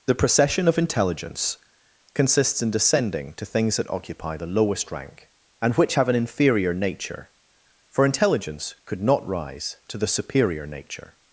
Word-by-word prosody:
The 130 - +4
procession 145 +7 +4
of 165 - +4
intelligence 105 - -1 0.6
consists 140 -2 +3
in 115 -2 0
descending 105 - +2
to 105 - -9
things 110 0 0
that - - -4
occupy 80 0 -7
the 85 +1 -9
lowest 100 +1 0
rank, - - -12 0.3
and 115 +1 +1
which 170 - +3
have 135 -3 +2
an 125 - +3
inferior 115 -5 +2
nature, 95 +1 -5 0.6
for 135 - +3
Intelligence 115 - 0
could - - -8
not - - +2
rise - - -6
to - - -8
the - - -2
superior 75 -3 0
Nature. 75 -2 -13
110 Hz, 155 wpm, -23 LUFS, 90-135 Hz, 0.6 s, The